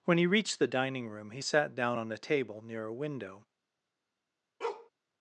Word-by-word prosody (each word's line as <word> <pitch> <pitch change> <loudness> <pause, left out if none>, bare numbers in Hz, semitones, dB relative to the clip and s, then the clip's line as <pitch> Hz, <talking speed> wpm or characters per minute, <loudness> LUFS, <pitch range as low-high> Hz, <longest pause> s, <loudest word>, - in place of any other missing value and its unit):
When 175 -3 +6
he 175 - +7
reached 205 +3 +4
the - - +4
dining 130 -2 -1
room 105 0 -12
he 135 +4 -9
sat 150 +2 +3
down 120 -2 +1
on 115 -1 -4
a 110 - -4
table 110 -4 -1
near 115 -1 -7
a 110 - -7
window. 115 -7 -7
120 Hz, 175 wpm, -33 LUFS, 110-150 Hz, -, he